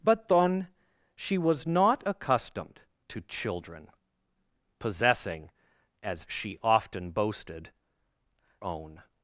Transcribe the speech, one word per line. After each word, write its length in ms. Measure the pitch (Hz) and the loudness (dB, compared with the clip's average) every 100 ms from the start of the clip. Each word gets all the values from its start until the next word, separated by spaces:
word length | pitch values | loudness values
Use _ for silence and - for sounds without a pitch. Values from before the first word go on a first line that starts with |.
But 240 | - 220 - | 4 2 4
then 400 | 175 180 185 180 _ _ _ _ | 4 6 2 -4 _ _ _ _
she 220 | - - 190 | -14 -2 2
was 300 | 165 151 165 | 2 2 2
not 360 | 170 202 269 | 4 4 2
accustomed 760 | 196 190 - 127 - 101 80 - _ _ _ | -4 -6 0 0 0 -12 -12 -18 _ _ _
to 120 | 110 | -14
children, 680 | - - 113 90 85 80 78 _ _ _ _ _ _ _ _ _ | -10 -8 -4 -6 -8 -16 -18 _ _ _ _ _ _ _ _ _
possessing, 720 | 117 87 120 123 98 80 73 _ _ _ _ _ | -6 4 4 4 -2 -8 -12 _ _ _ _ _
as 240 | 104 85 - | -8 -8 -8
she 300 | - 107 85 | -8 -8 -2
often 480 | 113 110 - 95 90 | 2 2 2 -8 -4
boasted, 600 | 85 107 104 - 82 82 _ _ _ _ _ _ _ _ _ | -2 -2 -2 -10 -14 -14 _ _ _ _ _ _ _ _ _
own. 400 | 98 82 78 80 - _ | -8 -8 -10 -18 -20 _